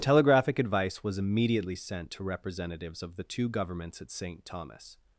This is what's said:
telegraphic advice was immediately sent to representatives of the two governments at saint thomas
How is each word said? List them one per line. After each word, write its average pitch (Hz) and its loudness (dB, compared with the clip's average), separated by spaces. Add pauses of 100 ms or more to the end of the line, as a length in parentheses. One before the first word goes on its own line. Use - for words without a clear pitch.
telegraphic 139 6
advice 95 0
was 98 -2
immediately 101 2
sent 87 -8
to - -10
representatives 87 -6
of 87 -10
the 90 -8
two 120 -2
governments 87 -6
at - -14
saint 85 -10
thomas 76 -12 (220)